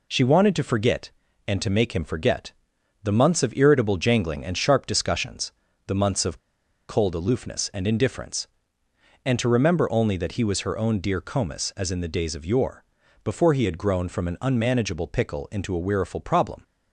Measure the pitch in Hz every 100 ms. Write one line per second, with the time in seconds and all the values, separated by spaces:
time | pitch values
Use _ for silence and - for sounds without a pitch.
0 | _ - 127 165 208 165 - 117 110 73
1 | - _ _ _ - 95 98 101 117 95
2 | 78 82 117 76 - _ _ _ _ _
3 | 104 107 147 165 120 135 139 139 107 95
4 | 117 117 82 71 69 92 - 139 - -
5 | - 87 - - - _ _ _ - 98
6 | 101 92 95 78 _ _ _ _ - -
7 | 101 82 90 123 - - - 101 92 110
8 | 127 - 60 - - _ _ _ _ _
9 | _ _ 135 120 120 120 147 175 110 113
10 | 110 92 87 - 107 95 98 - 113 107
11 | 98 92 - 143 90 - - - 92 90
12 | 85 87 82 78 80 123 98 - _ _
13 | _ _ - - 170 139 104 82 101 92
14 | 90 - 87 87 131 123 117 123 104 82
15 | 82 - 117 73 - 104 92 87 92 101
16 | 90 85 - 175 139 - _ _ _